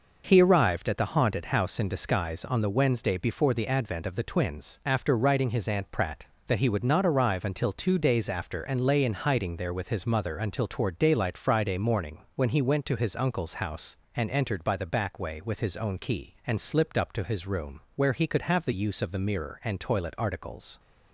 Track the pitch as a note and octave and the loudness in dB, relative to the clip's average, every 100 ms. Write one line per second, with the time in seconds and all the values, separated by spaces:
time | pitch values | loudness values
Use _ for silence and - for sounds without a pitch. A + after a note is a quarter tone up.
0 | _ _ - F#3 F3+ F3 G#2+ F2 - G2 | _ _ 6 8 10 6 6 2 -2 0
1 | G#2 D#3 A#2 F2+ - B2 F#2 - G2 F#2+ | 0 2 2 0 -2 0 0 0 -2 -2
2 | - G2+ E2 E2 - B2 G#2 G#2 C3+ B2 | 0 0 0 -6 -2 0 0 2 2 2
3 | A2 F2+ A#2 - C#3+ A#2 G#2 C3+ A2+ E2+ | 0 0 -2 2 2 2 0 -2 -2 -4
4 | F2+ F2+ - F3+ G#2 D2+ - - C#3+ C3+ | -2 -4 -2 0 0 -2 -8 -6 -2 0
5 | - A#2+ C3+ C#3 B2+ A2 G#2 G#2 F#2 - | 2 2 4 2 2 0 0 -2 -2 -2
6 | E2+ D2+ - - - A2 B2 G2+ A#2+ D#3+ | -2 -2 -18 -20 -2 2 2 2 2 2
7 | F#3+ C3+ A#2+ F#2+ G2+ F#2 A#2 - - F#3 | 2 2 2 0 -2 0 -2 0 0 2
8 | C#3+ A#2+ G#2 F2+ - E2+ - C3 B2+ D3 | 2 2 0 -4 -4 -8 -4 0 2 4
9 | B2+ G2+ D3 C3 F2 E2+ F2+ F2+ - G#2 | 2 0 0 0 0 -4 -4 -4 -2 -2
10 | A#2 A2+ F2+ D#2+ G#2+ - A2 - G#2 E2 | 0 0 0 -4 -4 -2 -4 0 -2 2
11 | D#3 C#3 F#2 - - A2+ G2 F#2 A2+ A2 | 2 4 0 -2 0 2 2 0 0 0
12 | D2+ D#2 - - B2 C#3+ B2+ D3 - A2+ | -2 -10 -12 -2 0 2 2 0 0 -2
13 | A2 - C3 G2 E2 - F2 D#2 - - | -2 0 -2 -2 -6 -4 -6 -6 -8 -10
14 | _ - A2 C3+ C3 G2 G#2+ G2 F2 A#2+ | _ -4 -2 -2 -2 -2 -2 -2 -2 -2
15 | G2 - E2+ D#2 F#2+ G#2 G#2 F2+ A2 F#2 | -2 -4 -8 -6 -6 -4 -4 -2 -4 -4
16 | - F#2 - _ - G#2+ - D3 D#3 A#2+ | -4 -4 -6 _ -4 -2 2 2 2 0
17 | F2+ - F2+ G2+ F2+ F#2+ C#2+ D2+ - - | -2 -4 -4 -4 -2 -4 -4 -14 -14 -2
18 | C#3 C3 E3 D#3+ - F3 - F#2+ G#2 - | 0 0 0 0 0 -2 0 -2 -2 -2
19 | F#2+ F#2+ G2 G2 D2 - A#2+ F#2+ - A2 | -4 -2 -2 -2 -4 -6 -6 -4 -2 -2
20 | E2+ - A2+ E2+ - - - - _ _ | -2 -4 -4 -4 -8 -8 -8 -10 _ _
21 | _ | _